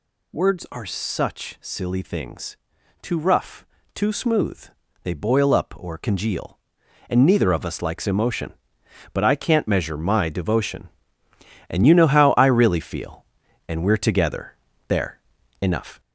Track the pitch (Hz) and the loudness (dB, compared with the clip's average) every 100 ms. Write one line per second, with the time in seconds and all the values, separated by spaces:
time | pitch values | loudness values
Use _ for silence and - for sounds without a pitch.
0 | _ _ _ 139 190 185 - 123 107 - | _ _ _ -2 0 0 -8 -10 -10 -10
1 | - - 131 - - - - - 90 92 | -8 -2 -4 -4 -16 -14 -14 -6 -4 -4
2 | 90 85 62 53 - - _ _ _ _ | -4 -8 -8 -12 -14 -16 _ _ _ _
3 | - 170 160 156 - - _ _ _ - | -6 -2 2 0 0 -20 _ _ _ -4
4 | 208 208 233 226 98 - - _ _ _ | -4 -2 -2 0 -2 -6 -20 _ _ _
5 | 90 78 104 135 143 113 - - 90 82 | -8 -4 0 2 4 2 0 -12 -12 -8
6 | - 98 110 85 - _ _ _ _ _ | -4 -2 -2 -4 -8 _ _ _ _ _
7 | - 120 147 196 98 82 90 - 82 85 | -2 4 4 4 4 2 -2 -4 -6 -4
8 | - 98 120 - - - _ _ _ - | -4 -2 -2 -4 -10 -14 _ _ _ -20
9 | - 98 104 143 - 156 110 98 80 76 | -8 0 0 0 0 0 2 0 0 -4
10 | 85 107 82 80 85 113 - - 85 _ | -2 0 0 -4 0 0 -2 -10 -16 _
11 | _ _ _ _ - - _ 92 120 175 | _ _ _ _ -20 -20 _ 4 6 6
12 | 160 147 143 - 135 120 117 87 - 73 | 6 4 4 4 4 4 4 2 -4 -10
13 | 50 - _ _ _ _ - 82 90 107 | -10 -14 _ _ _ _ -8 -2 0 2
14 | - 92 80 50 - _ _ _ _ 85 | 2 0 0 -2 -12 _ _ _ _ -2
15 | 53 - _ _ _ _ 98 80 - - | -2 -10 _ _ _ _ -2 -2 -6 -20
16 | _ | _